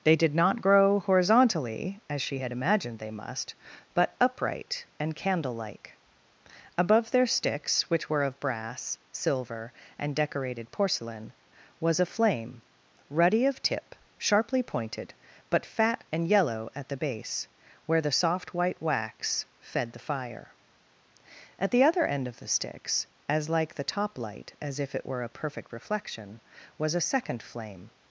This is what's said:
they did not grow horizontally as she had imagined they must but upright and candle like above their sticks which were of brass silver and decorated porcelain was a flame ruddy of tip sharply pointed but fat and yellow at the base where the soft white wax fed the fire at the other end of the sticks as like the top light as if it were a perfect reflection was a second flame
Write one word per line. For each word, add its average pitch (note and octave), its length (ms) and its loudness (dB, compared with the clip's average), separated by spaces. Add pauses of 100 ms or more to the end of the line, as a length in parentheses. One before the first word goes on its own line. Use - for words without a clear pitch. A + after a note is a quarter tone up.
they D#3+ 120 8
did D#3 180 2
not F3 280 2
grow G3 380 6
horizontally F#3 1080 2
as D3 120 -2
she C#3 180 -4
had B2+ 120 -4
imagined B2+ 480 -2
they A2 120 -6
must A2 420 -8 (400)
but - 260 0
upright - 640 -2 (140)
and D#3 160 -4
candle D#3+ 400 -2
like A2 420 -10 (800)
above G#3+ 360 4
their B3+ 160 4
sticks - 640 -2
which E3 200 0
were D3 140 2
of C3+ 160 -2
brass A#2 580 -4 (140)
silver A#2+ 640 -2 (260)
and D3 160 -2
decorated C3 560 -2
porcelain A2+ 600 -4 (460)
was E3 200 2
a F3+ 60 4
flame A#2 560 0 (480)
ruddy F3+ 360 4
of C4+ 160 0
tip - 320 -4 (240)
sharply A3+ 460 2
pointed A2+ 500 -6 (380)
but - 140 2
fat A3+ 460 0
and E3 160 0
yellow C3 480 2
at C#3 140 -8
the C#3 80 -4
base C3 500 -6 (380)
where D#3+ 160 2
the D3 100 0
soft E3 420 0
white F3 280 -2
wax A#2 640 -4 (140)
fed B2 320 -4
the A#2 80 -12
fire B2 540 -8 (1040)
at F#3+ 120 0
the B3 120 6
other D#4+ 240 4
end C#3 200 -2
of A#2+ 120 -10
the B2 80 -14
sticks - 580 -4 (240)
as D3+ 200 0
like D#3+ 260 0
the C#3+ 80 -4
top - 340 -4
light A2 420 -10
as C#3 200 -6
if C#3+ 160 -4
it - 100 -4
were B2+ 160 -4
a A#2+ 80 -6
perfect - 420 -8
reflection A#2 680 -8 (380)
was D3+ 160 0
a F3 60 2
second D#3+ 420 -2
flame G#2+ 480 -12 (200)